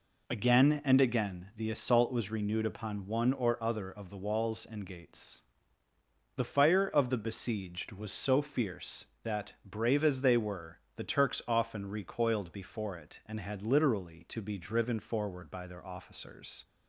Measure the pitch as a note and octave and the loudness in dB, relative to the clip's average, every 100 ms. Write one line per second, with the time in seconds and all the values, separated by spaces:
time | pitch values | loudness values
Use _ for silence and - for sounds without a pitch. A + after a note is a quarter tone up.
0 | _ _ _ A2 A#2+ B2 C#3+ D3+ C#3+ C3 | _ _ _ 0 6 8 8 6 4 6
1 | C3+ A2+ G2+ F2+ F2+ - A2 A2 - A#2+ | 6 2 -2 -4 -12 -6 -4 -4 4 4
2 | A#2+ B2 G2 A2 G#2 A2 A2 - A2 G2+ | 4 0 -2 -2 0 0 0 -2 -6 -4
3 | F#2+ A2+ A#2+ C3+ A#2+ A#2+ A2+ A2 F#2+ G2 | -2 2 2 2 0 2 -2 -2 -6 -10
4 | F#2 F#2+ G2+ G#2+ A2+ A2 - A2 F#2+ F2+ | -10 -8 -4 -2 -2 -4 -8 -8 -8 -10
5 | E2 - - - _ _ _ _ _ _ | -12 -14 -12 -14 _ _ _ _ _ _
6 | _ _ _ - A#2+ - D3+ F#3+ G3 D3+ | _ _ _ -6 -2 4 4 4 2 2
7 | B2 B2 A2 - - G#2+ F#2 F2+ - G2 | 2 -2 -2 -4 -2 -2 -4 -10 -10 -8
8 | G#2+ - - C3+ D3 - G2+ E2 - - | -6 -4 2 2 2 -2 -2 -4 -8 -10
9 | - _ A2+ G#2+ G2+ - G2 G#2+ A#2 C#3 | -12 _ -4 -4 -4 -12 -10 -2 2 4
10 | D3+ C3+ C3 A#2+ G#2+ F#2 E2 - _ - | 4 4 4 4 2 -4 -8 -18 _ -8
11 | A2 - C#3 - - A#2 A2+ A2 G2 G#2+ | -2 2 2 0 0 2 2 -4 -4 -6
12 | F#2+ - A#2 A2 F2+ G2+ F2+ - G#2+ F2 | -6 0 2 2 -2 -10 -10 -6 -6 -6
13 | D2+ - - A2 F#2+ G#2 G#2+ C#3 D#3 G#2+ | -12 -18 -8 -8 -6 -6 2 4 4 0
14 | F2 E2 - A2+ G2+ G2+ - A2+ A#2 A2+ | -4 -14 -10 -8 -4 -6 -2 0 0 -2
15 | - A2+ G#2 F2+ D#2 F#2 F2+ F2 F#2 F#2 | -2 -2 -2 -6 -8 -10 -8 -10 -8 -10
16 | - - - - - - - _ | -10 -12 -12 -12 -12 -12 -14 _